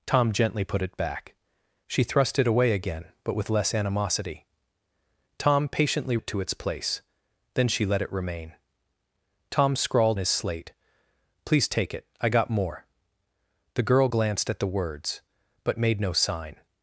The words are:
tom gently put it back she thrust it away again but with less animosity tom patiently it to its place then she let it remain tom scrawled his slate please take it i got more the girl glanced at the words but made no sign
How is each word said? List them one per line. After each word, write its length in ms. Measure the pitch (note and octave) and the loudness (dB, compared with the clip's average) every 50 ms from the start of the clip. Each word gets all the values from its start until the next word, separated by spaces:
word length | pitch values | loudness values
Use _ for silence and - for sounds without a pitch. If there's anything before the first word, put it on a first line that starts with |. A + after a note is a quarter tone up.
| _ | _
tom 260 | - - B2+ A#2+ A#2 | 2 2 4 4 4
gently 320 | G#2 - A#2 G#2+ - G#2+ G2 | 4 2 2 2 2 -2 -2
put 180 | - - F#2 | -2 -2 -2
it 160 | F#2 F2+ _ | -2 -4 _
back 380 | - F2 D#2 C#2+ - _ - _ _ _ _ _ _ _ _ _ _ _ | -4 -4 -4 -4 -8 _ -16 _ _ _ _ _ _ _ _ _ _ _
she 160 | _ - - A#2+ | _ 0 0 0
thrust 360 | - - C#3 C3+ - - - | 2 2 2 2 2 0 0
it 80 | B2 | 2
away 240 | A#2+ A2 A#2+ B2+ A#2+ | 2 4 4 4 2
again 340 | G#2 G2 - F#2+ E2 E2 E2 - _ _ _ | 2 0 -2 -4 -6 -6 -10 -14 _ _ _
but 120 | - G2 | -4 -2
with 140 | G#2+ G2+ - | -2 -2 0
less 240 | G#2+ G#2 G2+ - - | 0 0 0 0 0
animosity 720 | G#2+ G2+ G2+ G2 G#2 G#2 F#2+ - - F#2+ F#2 D2+ - _ _ _ _ _ _ _ _ _ _ _ _ _ _ _ _ _ _ _ | 0 0 0 0 -2 -2 -2 -4 -4 -4 -8 -8 -10 _ _ _ _ _ _ _ _ _ _ _ _ _ _ _ _ _ _ _
tom 300 | _ - D3 C#3+ C#3+ D3 | _ 0 2 2 2 0
patiently 500 | C#3+ - - D3+ C#3 - D#3 B2 B2+ B2 | 0 0 0 0 0 0 -4 -2 0 -2
it 120 | A2+ - | -2 -2
to 140 | - - G2 | -2 -4 -4
its 120 | F#2+ - - | -2 -4 -6
place 480 | _ - G2 E2 C#2+ - - - - _ _ _ _ _ _ _ _ _ _ _ | _ -4 -4 -4 -4 -6 -6 -8 -8 _ _ _ _ _ _ _ _ _ _ _
then 120 | C3+ B2+ | 0 0
she 180 | A#2 - - G#2+ | 0 2 0 0
let 160 | F#2+ G2+ G2 | 2 2 0
it 100 | G2 - | 0 -2
remain 420 | G2 F#2+ F2+ F2+ E2+ E2+ D#2+ D#2+ - _ _ _ _ _ _ _ _ _ _ _ _ _ _ _ _ _ _ _ | -4 -4 -4 -4 -6 -6 -10 -12 -16 _ _ _ _ _ _ _ _ _ _ _ _ _ _ _ _ _ _ _
tom 260 | - - C#3 C#3 C#3 | 0 2 2 2 2
scrawled 440 | - - - - B2 A2+ A2+ A2 | 0 -2 2 2 4 4 4 2
his 120 | G2 F#2 - | 0 -2 -2
slate 420 | - - - F#2+ E2+ E2 - - - _ _ _ _ _ _ _ _ _ _ _ _ _ _ | -2 -2 -2 -4 -4 -6 -8 -14 -20 _ _ _ _ _ _ _ _ _ _ _ _ _ _
please 240 | - D#3 D3 - | 0 2 2 2
take 260 | - - A#2 G2 - - | 0 0 -2 -2 -2 -6
it 120 | - _ _ _ _ | -10 _ _ _ _
i 100 | - A#2 | -2 2
got 200 | A2 A#2 G#2+ - | 2 2 2 2
more 360 | A2+ G#2 F#2+ E2 D2 - - _ _ _ _ _ _ _ _ _ _ _ _ _ _ _ _ _ _ | 0 0 0 0 -4 -8 -16 _ _ _ _ _ _ _ _ _ _ _ _ _ _ _ _ _ _
the 80 | - | -4
girl 260 | A#2 - B2+ C3+ C3+ | 2 4 6 6 6
glanced 440 | B2 A2+ A2+ A2 G#2+ G#2 - - - | 4 4 2 2 2 0 -2 -2 -4
at 100 | A2 _ | -2 _
the 80 | G2+ | -2
words 540 | F#2+ F2+ G2 F2+ E2 D2+ D2+ - - - - _ _ _ _ _ _ _ _ _ | -2 0 -2 -2 -2 -6 -8 -8 -10 -10 -10 _ _ _ _ _ _ _ _ _
but 140 | B2+ - | -4 -2
made 220 | A2+ A#2 A2+ A2+ G2+ | 2 2 0 2 2
no 140 | G#2 F#2 E2 | 0 -2 0
sign 440 | - - - F2+ E2 D#2+ D#2 C#2+ - _ _ _ _ | 0 -2 -2 -2 -4 -6 -10 -14 -16 _ _ _ _